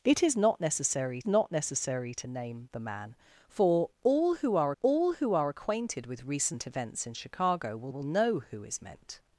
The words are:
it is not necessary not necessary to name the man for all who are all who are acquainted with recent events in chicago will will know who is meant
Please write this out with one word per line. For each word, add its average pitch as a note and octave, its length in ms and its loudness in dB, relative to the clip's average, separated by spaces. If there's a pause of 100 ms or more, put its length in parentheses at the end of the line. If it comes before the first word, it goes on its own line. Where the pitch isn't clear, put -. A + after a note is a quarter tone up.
it - 200 6
is D4+ 120 4
not G#3+ 240 4
necessary C3 680 -2
not G#3 240 4
necessary C3 640 -2
to - 120 -10
name A#2+ 440 -8
the - 80 -8
man G#2 360 -8 (340)
for E3+ 400 4 (140)
all D#4+ 320 4
who A#3 200 0
are D3 160 4 (100)
all E4 320 4
who B3 200 0
are D3+ 160 2
acquainted G#3+ 580 -4
with B2 180 -10
recent C#3 420 -4
events A#2 400 -6
in A#2 80 -10
chicago F3 640 -2
will B2+ 160 -8
will C#3 160 -8
know F3+ 480 0
who G#2 140 -10
is - 180 -10
meant - 380 -18 (180)